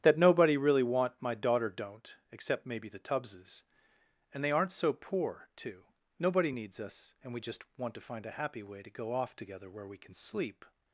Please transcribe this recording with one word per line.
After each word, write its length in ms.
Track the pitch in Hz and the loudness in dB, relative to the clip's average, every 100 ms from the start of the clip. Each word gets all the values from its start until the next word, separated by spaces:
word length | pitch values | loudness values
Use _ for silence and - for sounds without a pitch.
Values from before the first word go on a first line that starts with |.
That 140 | 156 151 | 6 8
nobody 400 | 180 175 165 143 | 8 8 6 6
really 260 | 143 139 | 4 4
want 300 | 120 127 123 _ | 4 2 0 _
my 160 | 123 | -6
daughter 340 | 117 123 120 113 | -2 2 2 2
don't 460 | 92 101 107 - - _ | -4 -10 -12 -20 -20 _
except 340 | 117 - 135 | -10 -4 -4
maybe 240 | 127 113 104 | -4 -8 -8
the 100 | 98 | -14
Tubbses. 640 | - 135 113 95 92 - _ _ _ _ _ _ _ | -2 -2 -2 -14 -14 -16 _ _ _ _ _ _ _
And 100 | 143 | -4
they 80 | 143 | 0
aren't 200 | 151 185 | 2 2
so 220 | - 165 | 2 0
poor, 560 | 131 - 190 147 - - | 0 -4 -2 -2 -4 -16
too. 280 | - 123 92 _ _ _ _ | -12 -12 -12 _ _ _ _
Nobody 320 | 175 185 165 | 2 2 0
needs 300 | 127 104 - | -2 -6 -8
us 360 | 104 - - _ | -8 -8 -12 _
and 100 | 127 | -10
we 80 | 120 | -8
just 240 | 113 - - - | -6 -8 -10 -8
want 160 | 120 107 | -8 -8
to 60 | |
find 240 | - 113 107 | -10 -10 -10
a 60 | |
happy 320 | - 151 120 | -6 -6 -6
way 180 | 101 101 | -12 -14
to 80 | 98 | -12
go 240 | - 113 | -8 -4
off 220 | 123 123 - | -2 -4 -8
together 340 | 98 95 95 | -14 -12 -14
where 180 | 104 98 | -12 -12
we 100 | 98 | -14
can 160 | - | -10
sleep! 520 | 95 - 214 139 - - _ _ | -6 -4 -4 -4 -6 -20 _ _